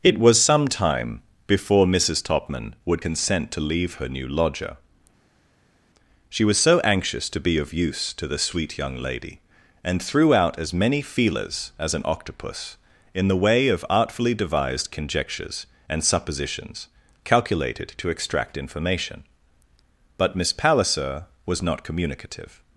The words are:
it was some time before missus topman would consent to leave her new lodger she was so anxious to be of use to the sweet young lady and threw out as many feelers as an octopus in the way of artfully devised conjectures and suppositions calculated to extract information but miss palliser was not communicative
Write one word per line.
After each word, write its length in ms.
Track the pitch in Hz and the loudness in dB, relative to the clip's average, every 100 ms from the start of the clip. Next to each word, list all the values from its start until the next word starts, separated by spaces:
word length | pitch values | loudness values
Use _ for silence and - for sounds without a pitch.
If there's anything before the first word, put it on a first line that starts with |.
it 140 | 190 156 | 4 8
was 240 | 113 113 | 6 6
some 260 | - 151 143 | 4 4 2
time 540 | - 87 67 58 55 _ _ | 0 0 0 -4 -10 _ _
before 400 | - 98 - 101 | 0 0 4 6
missus 380 | 92 92 - 78 | 6 4 2 -2
topman 500 | - 78 - 65 55 - | 0 -2 -2 -10 -10 -8
would 180 | - 85 | -2 -2
consent 520 | 85 80 - 92 76 | -2 -4 0 -2 -2
to 100 | - | -4
leave 320 | 76 85 87 | -2 0 -2
her 160 | - 65 | -4 -8
new 180 | 65 65 | -6 -4
lodger 480 | 76 80 - - - _ _ _ _ _ _ _ _ _ _ _ _ _ _ _ | 0 0 0 -10 -12 _ _ _ _ _ _ _ _ _ _ _ _ _ _ _
she 140 | - | 0
was 120 | 107 101 | 2 4
so 220 | 160 175 | 4 4
anxious 500 | 110 98 - - - | 4 2 0 -6 -6
to 120 | - | -2
be 180 | 87 80 | 0 0
of 160 | 71 | 0
use 360 | 80 85 - - | -2 -2 -2 -8
to 120 | - 78 | -8 -6
the 120 | 73 | -4
sweet 400 | - 87 76 - | -4 -4 -6 -6
young 180 | 69 64 | -8 -6
lady 420 | 64 62 - - _ _ _ _ | -6 -8 -10 -18 _ _ _ _
and 160 | 90 90 | -4 -2
threw 320 | - 143 160 | 0 4 6
out 260 | 117 85 - | 6 4 0
as 140 | 80 | -4
many 300 | 87 110 143 | 0 0 0
feelers 720 | 139 - 113 64 50 - - - | -2 0 0 0 -6 -10 -12 -8
as 140 | 80 | -4
an 80 | 80 - | -2 -2
octopus 680 | 80 - - - - - - _ _ _ | -4 -6 -12 -12 -10 -14 -16 _ _ _
in 140 | 92 95 | 0 2
the 100 | 95 | 4
way 320 | 104 120 135 | 4 4 4
of 160 | - - | 0 2
artfully 420 | 101 117 - 120 | 2 2 0 -2
devised 580 | 110 90 76 65 65 - | 0 0 0 0 -4 -6
conjectures 760 | - 73 76 - - - - - _ - | -8 -4 -4 -4 -8 -10 -12 -14 _ -6
and 120 | 78 | -2
suppositions 840 | - 87 - 69 71 - - - - _ _ _ | 0 0 -2 -6 -6 -6 -10 -16 -18 _ _ _
calculated 680 | - 117 117 104 64 - - - | 2 2 4 -2 -2 -4 -10 -6
to 100 | 87 | -6
extract 480 | 80 - 73 - 69 | -4 -2 -2 -2 -6
information 680 | 67 - 85 90 - - - _ _ _ _ _ _ _ _ - | -8 -4 -2 -2 -4 -10 -20 _ _ _ _ _ _ _ _ -2
but 180 | 92 | 0
miss 180 | 92 85 | 0 -2
palliser 720 | - 151 143 95 - 67 69 87 _ | 0 2 4 2 -2 -4 -6 -12 _
was 160 | - 87 | -4 -2
not 240 | 87 71 | 0 -2
communicative 760 | - 80 85 - - - - - _ | -4 -2 -2 -4 -12 -14 -16 -20 _